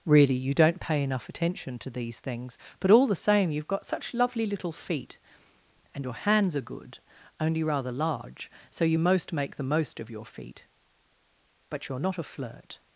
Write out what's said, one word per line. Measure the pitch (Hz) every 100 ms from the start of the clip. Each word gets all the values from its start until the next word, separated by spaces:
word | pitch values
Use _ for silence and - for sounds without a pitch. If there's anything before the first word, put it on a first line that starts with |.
Really | - 147 135
you | 127 131
don't | 139 156 170
pay | - 151
enough | 135 131 -
attention | - 170 180 - 123
to | 135
these | 123 117 117
things; | - 120 123 - - -
but | 180
all | 226
the | 262
same | 190 - 208 180
you've | 151 151
got | 196
such | - - -
lovely | 233 247 226
little | 214 196 175
feet! | - - 151 123 - _ - _ _ _ _ _
And | -
your | 131
hands | 120 208 214 190
are | 151
good... | 117 113 131 120 _ - - _
only | 156 160
rather | 156 147 127
large; | 123 160 131 120 127 - - -
so | -
you | 165 160
most | 170 185 -
make | 156 139
the | -
most | 135 156 156 -
of | 117
your | 110
feet. | 107 - 120 - - _ _ _ _ _ _ _ _ _ _
But | 202 -
you're | 127
not | 180 180
a |
flirt." | 151 - 123 117 - - _